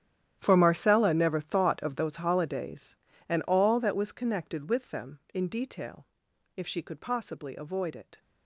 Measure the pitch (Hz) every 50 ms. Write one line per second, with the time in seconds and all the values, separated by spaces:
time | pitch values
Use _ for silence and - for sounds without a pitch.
0 | _ _ _ _ _ _ _ _ - - 190 180 175 170 170 - - 214 208 226
1 | 226 180 156 160 165 165 147 156 147 _ - 190 190 165 - - - 151 135 -
2 | 160 156 147 - 170 170 180 185 170 147 143 127 127 - - 151 - - - _
3 | _ _ _ _ _ - 170 165 - - 185 185 196 214 226 240 233 214 - 196
4 | 208 208 - - 247 233 220 180 165 _ - 151 143 160 226 262 - _ - 123
5 | 110 131 147 - _ _ - 185 185 175 196 233 262 247 - - 127 120 - 147
6 | 139 _ _ _ _ _ _ _ _ _ _ - 175 - - 180 - - 165 -
7 | - - 247 240 - - - 160 147 139 131 - 151 151 185 190 185 165 139 113
8 | - _ - _ _ _ _ _ _